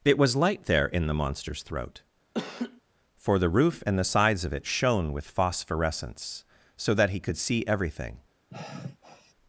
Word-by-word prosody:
It 140 -1 +6
was 140 -4 +5
light 180 +7 +2
there 75 -5 +4
in 85 0 -1
the 75 - -1
monster's 75 -2 -4
throat, - - -9 1.1
for 100 - +1
the 90 -2 +2
roof 145 - +3
and 95 -2 +1
the 95 - +1
sides 105 -2 +4
of 90 - -5
it 70 -1 -6
shone 105 - +2
with 70 0 -7
phosphorescence 80 -3 -3 0.3
so - - +1
that 100 - +5
he 100 - -4
could 85 - -5
see 115 -2 0
everything. 100 -6 -3
95 Hz, 160 wpm, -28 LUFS, 80-115 Hz, 1.1 s, It